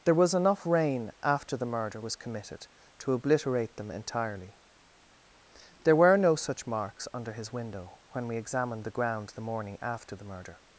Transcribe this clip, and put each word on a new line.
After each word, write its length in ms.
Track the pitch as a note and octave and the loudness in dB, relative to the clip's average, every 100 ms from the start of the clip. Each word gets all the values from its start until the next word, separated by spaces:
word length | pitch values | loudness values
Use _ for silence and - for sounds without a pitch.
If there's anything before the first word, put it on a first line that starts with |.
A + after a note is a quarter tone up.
There 120 | - | 4
was 180 | D#3+ F3+ | 6 6
enough 320 | F3+ F#3+ G3+ | 6 4 2
rain 460 | E3+ E3+ D#3 C3 G#2+ - | 2 2 4 0 -4 -4
after 340 | C#3+ C#3+ - | 0 0 0
the 100 | B2 | -4
murder 360 | A#2+ A#2 A2 A2 | -2 -2 -4 -6
was 160 | A2 - | -8 -8
committed 520 | B2 A2 - - - - - _ | -8 -8 -10 -16 -16 -20 -20 _
to 120 | - | -2
obliterate 640 | B2+ C#3 D3 C#3 B2+ A2+ - | 0 2 2 2 -2 -2 -8
them 160 | G#2 | -8
entirely. 640 | F#2+ - A#2 A2 G2+ F#2 - _ _ _ _ _ _ _ _ _ - - - | -8 -6 -4 -4 -6 -12 -20 _ _ _ _ _ _ _ _ _ -20 -20 0
There 120 | D#3+ D#3 | 4 8
were 200 | F3 G3 | 8 8
no 200 | F#3 D#3 | 6 4
such 300 | - C3+ - | -2 -6 -4
marks 400 | A2 G2+ - - | -4 -6 -8 -10
under 200 | B2 A2+ | -8 -8
his 180 | A2 A2 | -10 -8
window 460 | B2 A2+ G2+ F2+ - _ | -8 -8 -10 -12 -18 _
when 140 | C3 A#2+ | -8 -4
we 120 | A2+ | -6
examined 480 | A2 C3 B2 A2+ A2 | -4 -2 -2 -4 -6
the 40 | |
ground 400 | B2 A#2+ A2 G#2 | -2 -2 -2 -8
the 120 | - | -10
morning 360 | A2+ A2+ G2+ G2 | -6 -6 -6 -8
after 340 | A#2+ A#2 - G2 | -8 -8 -10 -14
the 80 | |
murder. 360 | G2+ F#2 F2+ E2+ - | -12 -12 -14 -20 -20